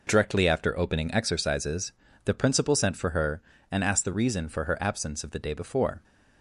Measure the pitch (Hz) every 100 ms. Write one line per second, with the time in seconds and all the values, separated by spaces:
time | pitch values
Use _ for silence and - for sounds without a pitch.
0 | - 107 104 98 90 80 - - 87 82
1 | 78 110 - 85 78 71 71 85 - _
2 | _ - - 98 135 131 147 143 98 -
3 | 90 82 76 76 _ - _ 98 95 98
4 | - 92 123 98 80 - 80 78 98 -
5 | 80 73 76 76 78 76 85 131 98 -
6 | _ _ _ _